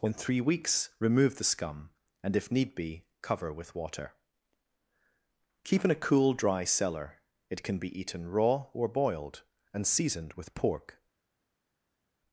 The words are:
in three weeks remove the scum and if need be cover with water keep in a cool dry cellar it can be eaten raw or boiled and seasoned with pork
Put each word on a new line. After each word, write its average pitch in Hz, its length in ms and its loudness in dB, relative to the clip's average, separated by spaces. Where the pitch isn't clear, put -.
in 107 100 0
three 127 280 0
weeks - 560 0
remove 123 400 4
the - 60 -6
scum 76 480 -4
and 98 120 0
if 101 160 0
need 127 220 0
be 82 320 -6
cover 87 320 -2
with 82 220 -12
water 78 400 -8
keep 190 220 2
in 185 60 4
a 151 100 0
cool 135 320 6
dry 95 300 2
cellar 82 580 -2
it 90 140 -6
can 98 160 -2
be 90 200 -6
eaten 87 300 -8
raw 117 440 2
or 120 140 -2
boiled 107 560 -2
and 101 120 -4
seasoned 85 500 -2
with - 200 -12
pork - 460 -4